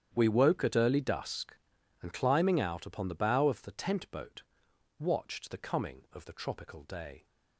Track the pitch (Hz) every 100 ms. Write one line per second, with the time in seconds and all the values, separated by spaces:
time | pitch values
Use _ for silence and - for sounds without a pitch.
0 | _ - 113 107 139 180 123 117 117 139
1 | 135 78 - - - - _ _ _ _
2 | 87 - 127 143 185 175 92 85 98 -
3 | 95 85 107 127 147 123 - - - 196
4 | - 78 62 - _ _ _ _ _ _
5 | 160 160 - - - - - - 85 65
6 | _ - - - - - 90 80 71 92
7 | 78 67 _ _ _